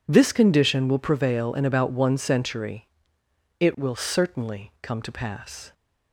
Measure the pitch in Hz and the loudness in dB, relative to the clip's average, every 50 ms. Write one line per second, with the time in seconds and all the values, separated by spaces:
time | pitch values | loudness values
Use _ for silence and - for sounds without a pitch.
0 | _ - 147 214 277 - - - 226 202 156 147 139 - - 135 131 131 135 135 | _ 6 6 6 6 6 4 4 4 6 6 6 4 4 2 0 0 0 0 -2
1 | - - 156 127 143 127 120 117 117 117 123 143 139 135 127 131 127 - 127 123 | 0 -2 0 0 0 -2 0 -2 -4 -4 -2 -2 -2 0 0 0 0 0 0 0
2 | 135 131 135 135 - - 139 123 127 - - 117 110 104 98 107 _ _ _ _ | 2 2 0 -2 0 0 -2 0 -2 -4 -8 -8 -8 -8 -10 -14 _ _ _ _
3 | _ _ _ _ _ _ _ _ _ _ _ _ 175 170 - - 139 131 120 - | _ _ _ _ _ _ _ _ _ _ _ _ 0 0 2 0 -4 -4 -4 -6
4 | - - - 180 180 175 - 135 117 110 107 101 104 - _ _ - - 123 113 | -8 -2 0 0 0 0 -2 -8 -6 -6 -8 -10 -12 -18 _ _ -8 -8 -8 -6
5 | 110 - - - - 110 101 - - - - - - - _ _ _ _ _ _ | -6 -10 -10 -8 -8 -8 -8 -12 -14 -16 -18 -18 -18 -20 _ _ _ _ _ _
6 | _ _ | _ _